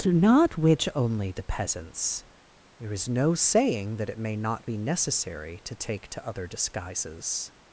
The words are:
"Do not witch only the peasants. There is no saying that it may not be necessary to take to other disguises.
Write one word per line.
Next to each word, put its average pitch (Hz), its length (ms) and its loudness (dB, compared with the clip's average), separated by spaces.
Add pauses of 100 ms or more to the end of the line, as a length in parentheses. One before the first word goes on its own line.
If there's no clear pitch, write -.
"Do 190 100 2
not 226 460 6
witch 160 380 4
only 113 360 0
the 98 120 -8
peasants. - 800 -4 (540)
There 110 120 -8
is 101 160 -4
no 131 280 4
saying 117 640 2
that 104 120 -2
it - 80 -8
may 110 180 -2
not 110 300 -4
be 113 140 -4
necessary 95 880 -4
to 113 100 -10
take - 360 -6
to - 140 -10
other 95 220 -6
disguises. - 1040 -8 (220)